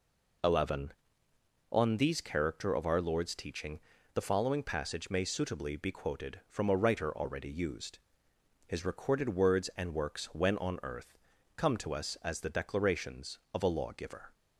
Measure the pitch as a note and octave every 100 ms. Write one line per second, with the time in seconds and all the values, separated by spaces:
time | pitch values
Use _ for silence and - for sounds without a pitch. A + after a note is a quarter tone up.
0 | _ _ _ _ F2 E2 D2+ C#2+ C#2 -
1 | _ _ _ _ _ _ _ - A#2 G#2+
2 | C#3+ E3 - D2+ D#2 - G2+ E2 D#2+ E2+
3 | E2+ E2 E2+ - D2+ - D2+ D2+ _ _
4 | _ - - G2 B2 D3 - D#2 C#2+ E2
5 | - F#2 F#2 - D3+ D#2+ D2+ D2+ F#2+ -
6 | - C#2 C#2 - _ - G#2 F#2+ A2+ A2
7 | D#2 - C#2+ C#2 C#2 D2+ E2 A#1 - -
8 | _ _ _ _ _ _ _ F2 F2+ -
9 | - C3+ B2+ F#2 F#2+ F#2+ F#2 - F2 D#2
10 | D2 - - D2+ F#2 G2+ F#2 F2+ C2+ B1
11 | - _ _ _ _ - D#3+ A2 - C#2
12 | - - - E2 D#2+ E2 - G2+ G2 E2+
13 | - C2 C#2+ - _ G2 F#2+ D#2+ A#1+ -
14 | - - - _ _